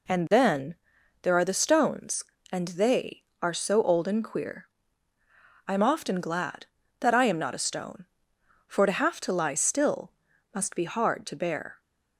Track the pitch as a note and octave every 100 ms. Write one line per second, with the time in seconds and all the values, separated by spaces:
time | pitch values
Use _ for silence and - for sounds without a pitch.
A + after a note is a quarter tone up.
0 | - F#3 E3 G#3+ B3+ C#3+ C#3 - _ _
1 | _ _ F3+ F3 F3+ F#3+ - D#4 A3 -
2 | - - - _ _ F#3 F3 F3 A3 A3
3 | - - _ _ E3+ E3 - G#3 - E3+
4 | E3 G#3+ A3 - - - - _ _ _
5 | _ _ _ _ _ _ - G3 G#3+ -
6 | - F#3 D#3+ E3+ D#3+ - - _ _ _
7 | B3 A#3 B3+ D#3+ C#3 - - D#3+ - -
8 | F3+ _ _ _ _ _ _ - G3 F3+
9 | D4+ - - F3+ D#3 D3 - - C#4+ -
10 | - _ _ _ _ G3 F#3 - E3+ A3
11 | G#3+ - - C#3+ F3 D3+ - - _ _
12 | _